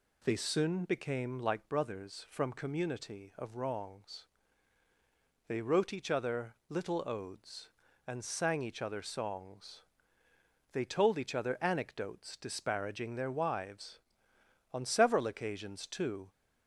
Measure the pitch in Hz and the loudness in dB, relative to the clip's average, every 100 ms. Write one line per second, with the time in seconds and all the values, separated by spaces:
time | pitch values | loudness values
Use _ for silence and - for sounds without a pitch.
0 | _ _ - 110 - 156 156 180 180 175 | _ _ 2 2 2 2 2 2 0 -2
1 | - 135 123 127 117 110 _ 147 135 95 | 0 -2 -2 0 2 0 _ 0 0 -4
2 | 98 - - - 135 - 139 147 175 123 | -8 -12 -12 -2 -2 -2 -4 0 0 -2
3 | - 101 98 - 123 117 131 113 98 98 | -6 -12 -12 -10 -8 -4 -2 -2 -4 -12
4 | - - - _ _ _ _ _ _ _ | -16 -16 -16 _ _ _ _ _ _ _
5 | _ _ _ _ - 113 117 170 196 190 | _ _ _ _ -4 -2 4 4 4 -4
6 | - 143 120 120 117 - _ 156 175 170 | 0 2 2 -2 -4 -14 _ -4 0 -2
7 | - 110 95 110 - - - _ _ _ | 0 -4 -4 -10 -14 -14 -16 _ _ _
8 | - 123 - - 165 160 120 - 110 104 | -8 -6 -6 0 2 2 -2 -4 -4 -4
9 | - - 110 95 95 98 - - _ _ | -4 -2 -2 -2 -8 -16 -18 -20 _ _
10 | _ _ _ _ _ _ _ 135 120 - | _ _ _ _ _ _ _ -4 -2 4
11 | 214 170 123 127 117 127 175 170 117 - | 6 4 -2 0 0 2 2 2 -2 -4
12 | 101 - - - - - - 104 101 104 | -6 -6 -14 -10 -8 -4 0 0 -2 -4
13 | 117 120 131 135 165 110 95 101 - - | -4 -2 -2 0 0 0 -4 -8 -16 -16
14 | _ _ _ _ _ _ _ 127 127 - | _ _ _ _ _ _ _ -6 0 8
15 | 233 208 113 - 110 101 104 101 - - | 8 8 2 -2 -4 -4 -6 -10 -10 -2
16 | 156 98 95 _ _ _ | -2 -2 -8 _ _ _